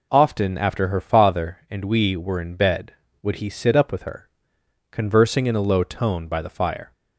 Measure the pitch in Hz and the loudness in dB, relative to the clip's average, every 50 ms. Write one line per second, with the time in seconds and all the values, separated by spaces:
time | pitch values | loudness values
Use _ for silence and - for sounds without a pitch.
0 | _ _ 135 139 151 - - - 104 95 92 - 101 98 - - 98 92 98 92 | _ _ 4 4 4 4 2 -4 -4 -4 -2 -2 -2 -2 0 -2 -2 -2 -2 -4
1 | - _ - 113 104 98 90 87 82 82 85 _ _ _ - 98 92 98 113 113 | -2 _ 4 6 6 4 2 0 -6 -6 -10 _ _ _ -10 -8 -4 -2 0 0
2 | 107 98 95 85 85 98 95 90 85 85 90 90 101 95 87 - - - _ _ | 2 0 -2 -4 -4 -6 -6 -6 -6 -8 -2 0 0 0 0 -2 -6 -14 _ _
3 | _ _ _ _ - 104 101 - 107 101 - - - 120 113 147 143 - - 95 | _ _ _ _ -6 -6 -4 -4 -8 -10 -10 -2 0 2 4 4 2 0 -4 -8
4 | - - - - _ _ _ _ _ _ _ _ _ _ _ _ _ _ - - | -8 -12 -14 -14 _ _ _ _ _ _ _ _ _ _ _ _ _ _ -6 -6
5 | 110 104 101 110 113 113 - 135 127 123 113 107 98 101 98 92 90 - - - | -4 2 4 4 4 4 2 -2 -2 0 -2 0 0 2 2 2 0 -2 -4 -4
6 | 123 110 92 85 82 80 80 80 80 - _ - 92 85 - - - - _ _ | -2 -2 -2 -4 -6 -6 -6 -6 -6 -8 _ -4 -4 -4 -4 -8 -14 -20 _ _
7 | _ _ _ | _ _ _